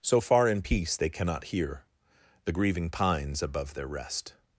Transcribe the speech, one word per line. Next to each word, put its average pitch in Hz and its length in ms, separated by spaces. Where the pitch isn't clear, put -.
So - 180
far 120 280
in 101 160
peace 90 360
they 80 140
cannot 87 380
hear 73 400
The - 80
grieving 87 400
pines 73 520
above 71 320
their 69 120
rest. - 480